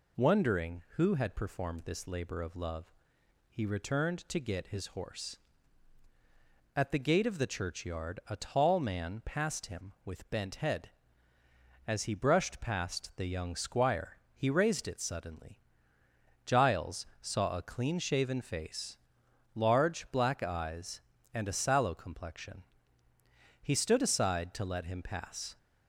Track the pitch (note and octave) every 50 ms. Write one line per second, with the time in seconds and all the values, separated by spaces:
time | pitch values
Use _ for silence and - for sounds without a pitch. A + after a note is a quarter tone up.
0 | _ _ _ - A#2+ D3+ G3+ A3 F3 B2 G2+ F2 E2 E2 E2+ F2 - _ - -
1 | E3 G3+ G3+ C#3 B2 G2 - - A2 F#2+ - - F#2 E2+ E2 E2 - F2 F2+ -
2 | - - F#2 F2 F2 D#2+ F2 E2+ E2+ E2 E2+ F2 E2+ E2 E2 D#2+ E2 _ _ _
3 | _ _ _ _ _ _ _ _ _ _ _ - G#2+ G2+ G#2 G2 - - C#3 C#3+
4 | D#3 E3+ F3 F3 - _ - F3+ C3 A2+ G2 F2+ - - - G2 - - - F#2+
5 | F2+ - - - - - - _ _ _ _ _ _ _ _ _ - - - -
6 | - - _ _ _ _ _ - _ _ _ _ _ _ _ D3 C#3 - - C#3+
7 | B2+ D3 E3 F#3 A3 A#3+ G3+ D#3+ C3 - - - G2+ F2+ - - - F2+ E2+ D#2+
8 | D#2+ E2 F2+ - _ - G#2+ - - - - C#3 C#3+ E3+ F#3 F#3 D3 G#2+ F#2 F2
9 | E2 E2 G2 A2+ - - - D3 D3+ D#3+ - - - - F#2 E2+ F#2+ G2 - _
10 | _ G2 F#2 - - _ - A2 G2 F#2+ - - D#3 D#3 A2 E2 - - _ _
11 | _ _ _ _ _ _ _ _ _ _ _ _ - - - - - - A2 G#2
12 | - - G#2+ F#2 - C3+ D#3+ F#3 - - - - - A#2+ G#2+ F#2 F2 - - -
13 | - - - - F#2+ F2+ F2+ F2+ F2 F2 F2 - - - - A#2+ B2 C3 A2 E2
14 | E2 - - _ _ _ _ _ - C3 C#3 E3+ G3+ A3+ G3+ - - G2 E2+ -
15 | - - F2 E2 - E2 D#2+ - - - - _ _ _ _ _ _ _ _ _
16 | _ _ _ _ _ _ _ _ _ - B2 B2 C3+ C3+ G#2 E2+ D#2 E2 F#2 -
17 | - - - _ - - - A2 G2 F2 F2+ F2+ - - - - A#2+ C#3+ E3+ F3+
18 | - - D3 C3+ C3+ B2 C3 B2+ - - - D#2+ D#2+ - - - - - - _
19 | _ _ _ _ _ _ _ _ _ _ _ A2 A2 A2 A#2 C3 D3+ F3 E3 -
20 | - - - C3 B2 B2 C3+ - - F2 F2 E2+ E2 D#2+ D#2+ E2+ F2 - - -
21 | _ _ _ _ _ _ - A#2 G#2+ G2 F#2 - - - C3+ C#3+ B2 F#2 E2 -
22 | - F#2 E2+ - F2 E2 - - - - F#2+ F#2 - _ _ _ _ _ _ _
23 | _ _ _ _ _ _ _ _ - - _ _ - - C#3 - - - A3+ B3+
24 | C#4+ - - - A2+ F#2+ F2+ E2+ E2+ F2+ - - G2+ F#2 F#2 F2+ E2 E2+ F#2 F2+
25 | - - - F2 - - - - - - - _ _ _ _ _ _